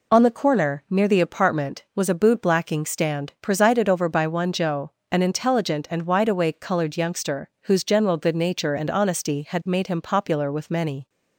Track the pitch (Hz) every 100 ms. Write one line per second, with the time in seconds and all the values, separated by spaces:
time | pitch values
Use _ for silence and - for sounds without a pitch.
0 | _ 226 240 233 285 240 147 143 _ 190
1 | 202 196 170 - 190 156 139 - _ -
2 | 185 170 214 233 180 165 - 156 156 -
3 | 160 147 143 _ - 185 214 240 202 180
4 | 175 160 156 170 175 175 160 143 147 _
5 | _ 180 180 - 254 254 175 151 - 170
6 | 170 180 220 185 165 - - 180 160 170
7 | 165 - - 139 - _ - 190 - 208
8 | 214 165 170 165 170 175 156 143 151 190
9 | 208 170 - 143 147 175 185 185 190 170
10 | - 196 - 151 143 147 - 170 156 135
11 | 135 _ _